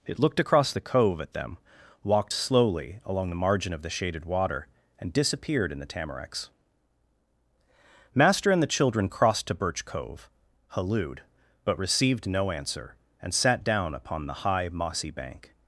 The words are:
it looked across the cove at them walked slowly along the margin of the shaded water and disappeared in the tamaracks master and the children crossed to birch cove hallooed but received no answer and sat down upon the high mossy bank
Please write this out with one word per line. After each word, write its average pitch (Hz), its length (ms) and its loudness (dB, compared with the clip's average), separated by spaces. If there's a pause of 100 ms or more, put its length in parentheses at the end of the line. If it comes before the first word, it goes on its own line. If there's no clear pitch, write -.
it 143 140 -6
looked - 200 2
across 151 340 4
the - 80 -4
cove 101 400 2
at 71 120 -10
them 69 240 -8 (460)
walked 104 300 0
slowly 101 720 0
along 95 260 -2
the 85 40 -4
margin 92 380 2
of 80 100 -8
the 82 60 -8
shaded 82 360 -6
water 87 420 -2 (320)
and 90 140 -8
disappeared 135 600 -2
in 69 60 -8
the 71 80 -10
tamaracks 73 640 -10 (1700)
master 190 360 6
and 180 120 4
the 135 40 4
children 113 420 2
crossed - 380 2
to - 80 -2
birch 87 300 -4
cove 65 440 -10 (460)
hallooed 92 440 -2 (460)
but 92 140 0
received 123 480 0
no 95 240 0
answer - 440 -8 (260)
and 92 140 -6
sat - 300 2
down 98 300 0
upon 73 320 -6
the 71 180 -8
high 92 260 2
mossy 82 400 -4
bank - 420 -12 (140)